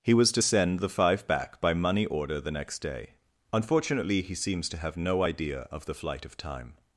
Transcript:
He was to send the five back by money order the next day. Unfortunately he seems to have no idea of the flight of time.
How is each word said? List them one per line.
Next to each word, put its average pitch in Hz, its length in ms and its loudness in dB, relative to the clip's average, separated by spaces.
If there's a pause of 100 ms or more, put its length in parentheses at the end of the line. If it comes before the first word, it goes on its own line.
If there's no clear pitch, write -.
He 117 120 6
was 117 160 6
to 113 120 2
send 92 380 4
the 95 100 0
five 90 380 2
back 69 320 -2
by 85 140 2
money 92 320 2
order 73 340 -2
the 78 120 -6
next 73 280 -8
day. 65 320 -8 (400)
Unfortunately 110 720 0
he 90 140 -8
seems 90 340 -4
to 87 80 -8
have 80 180 -6
no 92 280 0
idea 76 500 -2
of 76 140 -10
the 76 100 -6
flight 71 300 -6
of - 120 -16
time. 65 400 -10 (180)